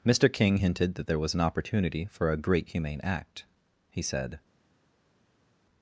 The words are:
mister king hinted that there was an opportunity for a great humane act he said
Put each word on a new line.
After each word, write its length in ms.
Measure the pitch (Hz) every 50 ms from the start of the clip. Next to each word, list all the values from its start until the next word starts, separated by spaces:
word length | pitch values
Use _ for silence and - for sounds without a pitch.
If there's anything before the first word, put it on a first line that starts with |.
| _
mister 240 | 113 123 - -
king 300 | 131 - - 117 98 98
hinted 400 | 95 95 90 87 - 90 92 90
that 120 | 87 78
there 120 | - 82 78
was 140 | 78 82 -
an 80 | 85
opportunity 640 | 82 82 - 78 - - - 107 92 80 78 78 82
for 260 | 104 - - 87 80
a 60 | 78
great 320 | 78 78 92 92 82 76
humane 320 | - - 90 78 73 73 69
act 440 | - 92 95 76 - _ _ - - _ _ _ _ _ _ _ _ _
he 120 | _ -
said 380 | - - - 67 65 64 65 - _ _ _ _ _ _ _ _ _ _ _ _ _ _ _ _ _ _ _ _ _ _ _ _ _ _ _ _